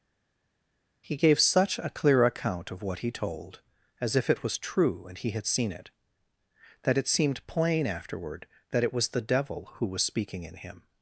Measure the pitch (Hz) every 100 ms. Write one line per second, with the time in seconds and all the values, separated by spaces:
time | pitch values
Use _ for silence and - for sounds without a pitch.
0 | _ _ _ _ _ _ _ _ _ _
1 | - 147 160 147 - 185 196 - - -
2 | 147 135 120 - 117 90 - 92 101 90
3 | 120 - 98 80 85 - _ _ _ _
4 | 117 131 - 131 113 - - - 156 90
5 | 92 92 120 104 - - 113 80 - _
6 | _ _ _ _ _ _ - _ - 127
7 | - - 147 131 - 170 165 160 127 87
8 | - 98 82 73 - _ _ 120 117 123
9 | - 123 110 131 143 - 90 - 107 92
10 | - - 101 90 82 87 92 87 _ _